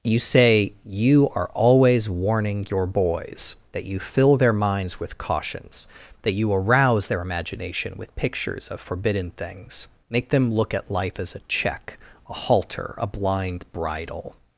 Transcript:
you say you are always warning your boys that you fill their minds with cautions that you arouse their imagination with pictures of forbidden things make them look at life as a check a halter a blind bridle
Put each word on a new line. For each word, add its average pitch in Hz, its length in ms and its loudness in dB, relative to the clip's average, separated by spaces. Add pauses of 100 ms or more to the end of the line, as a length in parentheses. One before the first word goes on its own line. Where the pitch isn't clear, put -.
you 110 140 2
say 117 560 4 (100)
you 127 520 2
are 90 180 -4
always 123 560 4
warning 101 600 -2
your 95 160 0
boys 90 680 -2 (160)
that 98 100 -6
you 98 160 -6
fill 135 380 4
their 120 160 4
minds 98 480 -2
with - 160 -8
cautions - 720 -6 (340)
that 110 80 2
you 104 220 0
arouse 113 560 2
their 92 120 -2
imagination 90 760 -8
with - 180 -14
pictures - 540 -6
of 98 100 -10
forbidden 95 520 -4
things - 580 -8 (200)
make 120 200 -2
them 127 260 2
look 110 180 2
at - 160 -4
life 95 300 -2
as 92 160 -6
a - 140 -12
check - 500 -4 (300)
a - 40 -12
halter - 640 0
a 107 100 -4
blind 95 680 -4
bridle 80 640 -8 (200)